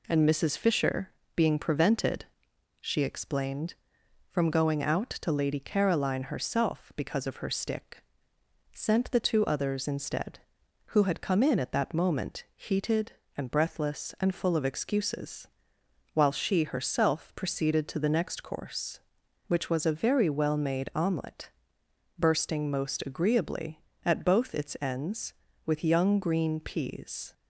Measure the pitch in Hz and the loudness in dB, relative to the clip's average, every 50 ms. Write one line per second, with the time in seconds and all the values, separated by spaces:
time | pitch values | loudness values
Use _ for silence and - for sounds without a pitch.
0 | _ - 170 160 156 151 156 - - 147 - - - 226 - - - - - - | _ 2 4 4 6 6 4 4 0 -2 -2 2 0 0 2 2 0 0 0 -2
1 | 190 - _ _ _ _ _ - 160 156 151 147 - - 151 143 160 196 226 - | -6 -8 _ _ _ _ _ 2 4 4 2 2 0 0 2 4 4 4 4 2
2 | - - - - - _ _ _ _ _ _ _ _ _ _ _ - - - 151 | 2 -2 -2 -2 -8 _ _ _ _ _ _ _ _ _ _ _ -10 -4 -2 0
3 | 139 131 - - - _ 135 139 135 135 135 139 156 170 - _ _ _ _ _ | 0 0 -2 -8 -6 _ -2 -2 -2 -2 -4 -4 -6 -6 -8 _ _ _ _ _
4 | _ _ _ _ _ _ _ 180 170 165 151 165 160 160 156 151 - 147 156 180 | _ _ _ _ _ _ _ 2 2 4 4 4 4 4 2 2 2 2 2 0
5 | 233 - - - - 180 151 143 143 143 139 139 - - - 196 202 196 180 147 | 0 -4 -8 -6 -2 0 0 2 0 0 -2 -4 -6 -2 0 2 2 4 2 2
6 | 139 135 131 131 131 - 139 135 - - - 226 233 - - - - - - - | 2 0 -2 -4 -4 -6 -6 -6 -6 -2 0 0 0 0 -2 -6 -14 -12 -8 -8
7 | 143 - - 139 123 135 - - - 135 123 - - - 127 127 _ _ - - | -6 -4 -4 -4 -4 -4 -6 -6 -6 -6 -6 -6 -4 -6 -6 -6 _ _ -20 -20
8 | _ _ _ _ _ _ _ _ _ _ _ _ _ _ - - - - 214 233 | _ _ _ _ _ _ _ _ _ _ _ _ _ _ -18 -6 0 2 2 2
9 | 254 - - 233 - - - 214 208 - 156 143 143 135 135 135 - 147 143 139 | 2 2 0 0 2 4 2 2 2 2 0 0 0 -2 -2 -2 -2 -2 -4 -4
10 | - - - 135 - - - - _ _ _ _ _ _ _ _ _ - - 214 | -4 -4 -4 -4 -4 -6 -10 -18 _ _ _ _ _ _ _ _ _ 0 2 2
11 | 202 196 170 - - - 185 196 254 311 262 170 127 - - 139 143 - - 156 | 4 4 0 -4 -2 0 2 2 4 4 2 2 0 0 0 -2 -2 0 0 0
12 | 180 185 156 127 90 - - - - _ _ _ - - 196 196 - - 226 214 | 0 2 0 0 -2 -4 -6 -12 -16 _ _ _ -4 -2 -2 -2 0 0 0 0
13 | 214 - - _ _ _ _ - 135 123 - 151 160 165 - - 151 147 143 - | 0 -4 -10 _ _ _ _ -6 -6 -2 2 0 0 0 0 -2 -2 -2 -2 -6
14 | - - - _ 190 190 185 - - 185 170 156 131 135 - - - - 208 208 | -10 -12 -4 _ 0 0 0 0 0 2 2 2 0 0 -2 -4 -6 -2 -2 -2
15 | 202 - - - - - - - - _ _ _ _ _ _ _ _ _ _ _ | -2 -2 -6 -6 -8 -12 -12 -16 -18 _ _ _ _ _ _ _ _ _ _ _
16 | _ _ _ 156 147 143 135 - - - 208 170 156 - - 147 - - - - | _ _ _ 4 4 4 4 0 -2 0 2 2 2 0 -2 -6 -4 -4 0 2
17 | 220 165 139 - - - _ - - 175 - - 160 156 151 156 151 - - 151 | 4 2 2 0 -6 -16 _ -8 -6 -6 -4 0 0 2 2 2 0 0 -4 -2
18 | 143 147 151 160 175 - - - - - - - - - - - - - - - | 0 2 2 0 0 -2 -8 -12 -8 -10 -10 -10 -10 -10 -8 -8 -8 -8 -12 -16
19 | _ _ _ _ _ _ _ _ _ _ 175 170 - - 165 156 - 165 151 160 | _ _ _ _ _ _ _ _ _ _ -2 -2 0 0 -2 2 2 0 0 2
20 | - 233 277 285 208 160 143 143 147 147 151 147 147 139 135 135 135 - - 156 | 0 2 4 4 2 2 2 2 2 2 2 0 0 0 -2 -2 -4 -4 -2 -2
21 | 170 196 190 143 - - _ - - - _ _ _ _ _ _ _ _ _ _ | 0 0 0 -2 -4 -8 _ -16 -18 -18 _ _ _ _ _ _ _ _ _ _
22 | _ _ _ - 165 160 160 - - - 165 151 151 147 143 139 139 139 - - | _ _ _ 2 2 2 4 2 0 -2 -2 -2 0 0 0 -2 -2 -4 -6 -6
23 | - 139 131 - 165 208 247 226 147 - - - - - 156 _ _ _ _ _ | -6 -8 -2 0 0 2 2 2 0 -2 -6 -6 -6 -8 -10 _ _ _ _ _
24 | _ 175 165 - 156 180 185 220 254 - - - 143 - - - 147 135 127 127 | _ 0 0 2 4 4 4 4 2 0 -4 -6 -6 -6 -6 -4 -2 -2 -2 -2
25 | 143 175 220 - - - _ _ _ _ _ _ _ - 156 - - 160 165 170 | -4 -4 -6 -6 -10 -12 _ _ _ _ _ _ _ -2 -2 0 2 2 4 4
26 | 180 196 208 202 - 170 160 165 160 160 156 156 - - - 170 135 - - - | 4 4 2 2 2 2 2 2 2 0 0 -2 -6 -6 -4 -4 -4 -4 -6 -10
27 | - - - - - - _ _ _ | -12 -12 -12 -12 -12 -14 _ _ _